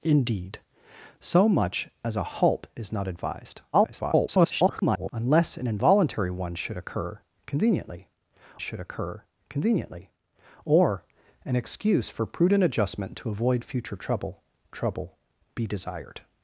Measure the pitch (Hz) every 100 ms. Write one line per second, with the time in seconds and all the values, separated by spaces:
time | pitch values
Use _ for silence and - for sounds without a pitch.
0 | 160 151 123 104 90 - _ _ _ -
1 | - _ - - 214 160 92 - - _
2 | 117 107 87 - 175 92 - - 104 107
3 | 95 87 78 - - - _ 170 220 -
4 | - 151 - 190 170 - 190 - 160 98
5 | 95 117 120 156 170 - 123 107 131 202
6 | 170 - 92 90 90 87 - 95 - 107
7 | 87 - _ _ - 143 226 151 - 90
8 | - _ _ _ - - - 101 87 -
9 | 87 90 _ _ _ 139 202 196 92 87
10 | - _ _ _ - - - 160 147 98
11 | _ _ _ _ 156 123 - - 208 165
12 | 110 - - - 180 202 175 - 101 -
13 | 98 - 117 104 120 123 - 127 - 95
14 | - 117 90 85 _ _ _ - 113 90
15 | 87 _ _ _ _ - 107 101 - 87
16 | 71 - _ _